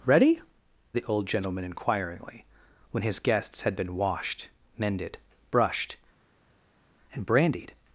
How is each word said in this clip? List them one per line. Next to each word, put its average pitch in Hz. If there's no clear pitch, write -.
'Ready?' 220
the 120
old 104
gentleman 95
inquiringly, 90
when 107
his 107
guests -
had 101
been 90
washed, -
mended, 98
brushed, -
and 110
brandied. 123